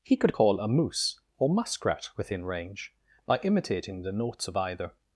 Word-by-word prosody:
He 265 - +5
could 240 -3 +3
call 100 -3 +5
a 105 +1 -2
moose 150 +7 +2 0.2
or 135 - +4
muskrat 230 +8 0
within 95 -4 -5
range, 90 +2 -7 0.3
by - - +3
imitating 170 - 0
the 95 +1 -5
notes 115 +3 -3
of - - -7
either. 95 -2 -3
105 Hz, 175 wpm, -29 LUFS, -, 0.3 s, He